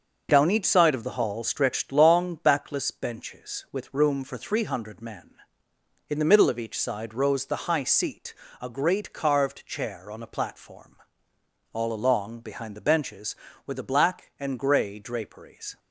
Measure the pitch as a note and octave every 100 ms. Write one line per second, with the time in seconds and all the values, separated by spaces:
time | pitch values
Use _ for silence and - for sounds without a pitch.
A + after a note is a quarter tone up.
0 | _ _ - C#3+ D#3 G#3 - F#3 E3+ C3
1 | A2+ B2+ A2 G#2+ A2+ - C3+ - - C#3
2 | D#3 F3 F3+ E3+ D3+ C#3+ - C#3+ - _
3 | B2+ A2+ - - - - - C3+ - C#3
4 | D3 C#3 C3 B2 - A3 E3 C3 G#2+ F#2
5 | A2+ F#2+ - _ _ _ _ _ _ _
6 | _ D3 D3+ G#3 D#3+ A#2 A2+ - - G#2+
7 | A2 A2 C#3+ C#3 - C3+ - D#3+ C3 -
8 | E3 - - - - - B2 A#2 D3+ G3+
9 | - - D#3 C#3+ C#3 - - - A#2+ F2+
10 | F#2+ A2 A2+ - A2+ - - F#2+ F2+ _
11 | _ _ _ _ _ _ _ A2+ A#2 A2
12 | B2 A#2 G2+ A#2 A2+ - A2+ G#2 G2+ D#3
13 | C#3+ G2 G#2+ - - - - C3 A2 C3+
14 | E3+ F3+ _ _ C#3 B2+ C#3 C#3+ G#2 G#2
15 | G#2 A#2+ G#2 - D#2 - - - _